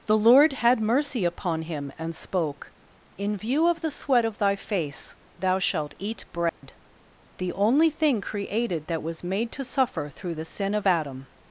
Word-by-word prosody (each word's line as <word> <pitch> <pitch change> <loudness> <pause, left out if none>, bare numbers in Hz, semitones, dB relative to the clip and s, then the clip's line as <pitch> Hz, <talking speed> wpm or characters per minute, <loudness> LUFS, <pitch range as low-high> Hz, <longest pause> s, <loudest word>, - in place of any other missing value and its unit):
The 215 0 +5
Lord 255 +8 +7
had 240 -2 +3
mercy 245 0 +1
upon 170 -1 -1
him, 145 -4 -5
and 165 0 -5
spoke, 160 -4 -4 0.5
"In 205 +1 -1
view 265 - +1
of 340 -1 +1
the 320 -2 -1
sweat 255 -4 +2
of 225 -2 -4
thy 200 -1 +3
face, 170 -8 -4 0.2
thou 185 0 +1
shalt 155 -6 0
eat 215 +3 -5
bread." 170 -1 -3 0.6
the 185 -1 -3
only 270 +11 +4
thing 300 -6 +2
created 200 -5 -3
that 165 -2 -2
was 165 +1 -6
made 195 +6 -1
to 275 - -4
suffer 255 - 0
through 175 +4 -6
the 160 0 -6
sin 195 +4 -3
of 210 -1 0
Adam. 140 -7 0
200 Hz, 175 wpm, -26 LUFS, 165-240 Hz, 0.6 s, Lord